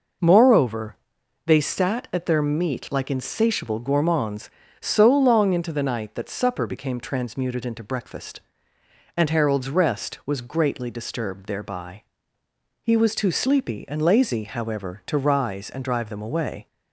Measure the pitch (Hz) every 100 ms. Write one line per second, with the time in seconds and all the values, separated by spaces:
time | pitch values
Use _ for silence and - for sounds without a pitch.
0 | _ _ 165 196 262 208 123 110 110 -
1 | _ _ _ _ - 156 151 - 185 233
2 | - 180 - 156 147 151 175 131 - 139
3 | 131 131 - - 226 - 113 110 120 143
4 | 165 160 107 104 - _ _ _ - -
5 | 220 277 262 226 202 180 165 147 139 120
6 | 107 - 110 - - 247 107 95 139 123
7 | - 131 123 - 127 123 123 113 107 127
8 | - 80 - - _ _ _ _ _ _
9 | _ - 156 160 147 139 127 160 156 110
10 | - - - 139 120 160 151 - 123 117
11 | - - 107 98 98 101 104 92 87 90
12 | _ _ _ _ _ _ _ _ - 226
13 | 220 - 202 - 254 277 - 107 - 156
14 | 156 226 254 113 104 117 113 107 95 98
15 | - 147 139 139 120 98 98 131 131 120
16 | 107 104 110 160 127 80 - _ _